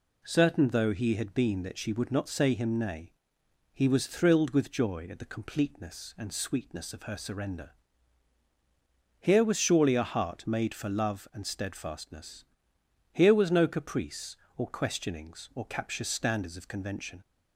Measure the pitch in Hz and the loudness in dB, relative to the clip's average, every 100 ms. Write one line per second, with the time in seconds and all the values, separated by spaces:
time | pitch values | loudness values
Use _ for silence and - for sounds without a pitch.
0 | _ _ - 170 165 165 135 113 110 95 | _ _ -2 4 4 4 2 4 0 0
1 | 120 104 104 - 120 95 92 - - 107 | 0 0 -2 0 0 0 -6 -6 -4 -2
2 | 120 131 - - 139 110 117 113 110 80 | 0 -2 -2 0 2 2 0 0 -2 -6
3 | 85 _ _ _ _ _ _ - 135 131 | -14 _ _ _ _ _ _ 0 2 2
4 | - - 175 165 151 139 120 - 113 87 | 0 2 6 6 4 2 0 0 0 -2
5 | 90 98 - - - 151 143 - 87 - | -10 -12 -12 -12 -6 -2 -2 -4 -14 -12
6 | - - 107 - - 131 - 85 - 101 | -16 -12 -10 -8 -4 -4 -4 -12 -12 -12
7 | - 104 - 101 101 87 78 _ _ _ | -10 -10 -8 -6 -6 -8 -12 _ _ _
8 | _ _ _ _ _ _ _ _ _ _ | _ _ _ _ _ _ _ _ _ _
9 | _ _ - 208 220 202 - 170 143 123 | _ _ 4 6 6 2 4 6 6 4
10 | 113 120 87 - - 113 113 - 104 101 | 2 -2 -2 -4 -4 0 -2 -4 -4 -2
11 | 107 101 - 110 98 - 98 - 82 76 | -2 -4 -12 -12 -10 -8 -8 -8 -10 -10
12 | - 78 - - _ _ _ _ _ _ | -14 -16 -16 -20 _ _ _ _ _ _
13 | _ - 180 214 180 170 165 160 - 131 | _ 6 8 8 6 4 4 0 -4 -4
14 | 73 - - - _ - 120 - 127 - | -4 -10 -14 -16 _ -8 -8 -4 -4 -2
15 | - 82 80 - - - 107 - - - | -6 -8 -12 -16 -14 -12 -8 -8 -8 -8
16 | 117 - 120 110 87 87 - 101 98 98 | -6 -2 0 -2 -4 -10 -10 -8 -6 -8
17 | - 90 _ _ _ | -10 -16 _ _ _